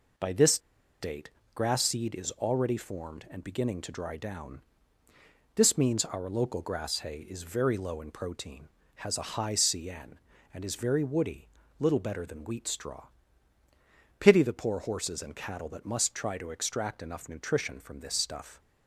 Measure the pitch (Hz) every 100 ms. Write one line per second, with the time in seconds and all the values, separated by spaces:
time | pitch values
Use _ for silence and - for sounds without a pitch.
0 | _ _ 95 92 156 - _ _ _ _
1 | 85 73 - _ _ - 113 127 - 120
2 | 113 - 87 - 113 127 123 117 - 92
3 | 80 78 - 92 101 95 123 92 80 85
4 | 85 80 107 92 69 67 _ _ _ _
5 | _ - - _ _ - 220 - 131 113
6 | - 95 92 107 123 85 80 85 78 -
7 | 82 76 78 92 85 113 131 104 92 80
8 | 78 - 90 85 - 71 73 _ _ -
9 | 104 85 - - 107 104 - 90 87 87
10 | 71 - _ - _ 92 95 - 120 143
11 | 139 156 127 71 - - _ _ 151 139
12 | 104 95 85 78 76 117 - - - -
13 | - _ _ _ _ _ _ _ _ -
14 | _ _ 202 185 123 - 117 95 - 98
15 | - 82 - - - 90 80 85 - 117
16 | - - 107 92 85 80 - 123 107 -
17 | 82 85 - 80 - 151 - 62 - 69
18 | - - - 69 - - _ _